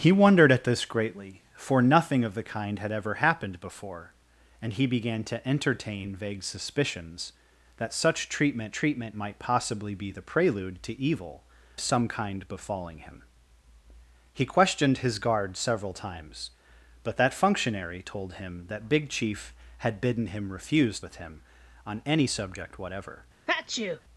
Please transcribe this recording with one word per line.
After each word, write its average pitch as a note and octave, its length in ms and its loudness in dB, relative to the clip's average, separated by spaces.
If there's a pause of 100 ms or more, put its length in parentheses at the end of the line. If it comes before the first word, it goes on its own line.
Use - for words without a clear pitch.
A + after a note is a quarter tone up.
He D#3+ 100 8
wondered G3 400 10
at B2 120 6
this A#2+ 200 2
greatly, G2 600 -4 (120)
for - 240 2
nothing C3+ 440 6
of A2 100 -2
the A2+ 80 -4
kind G#2 380 -6
had G#2 120 -4
ever G#2 300 -4
happened A#2+ 400 0
before, F2+ 540 -14 (440)
and A2+ 140 -6
he C3+ 140 2
began A2+ 380 -2
to - 220 -6
entertain G#2+ 680 -2
vague G2+ 280 -8
suspicions F2+ 920 -6 (440)
that A2+ 160 -6
such - 340 0
treatment A#2+ 480 -2
treatment A#2 460 -4
might G#2 220 -6
possibly G#2+ 560 -2
be G2 160 -6
the F#2 140 -12
prelude G2+ 580 0
to A2+ 180 -8
evil A2+ 440 -4 (360)
some A#2+ 260 2
kind G2 400 -6
befalling F2+ 520 -8
him. - 260 -20 (1080)
He C3 140 0
questioned D3 520 4
his A#2 200 0
guard G2+ 380 0
several G#2+ 360 -2
times, E2 600 -12 (500)
but A2+ 140 -4
that B2+ 180 4
functionary G2+ 680 0
told F#2+ 340 -8
him F2+ 340 -10
that G#2+ 200 -8
Big D3+ 200 2
Chief - 440 -4 (260)
had A2 220 -2
bidden A#2 280 0
him G2+ 240 -6
refuse A#2 500 2
with - 140 -14
him D#2+ 240 -14 (460)
on G#2+ 200 -6
any D3+ 200 4
subject F#2+ 540 -4
whatever. F#2+ 460 -10 (920)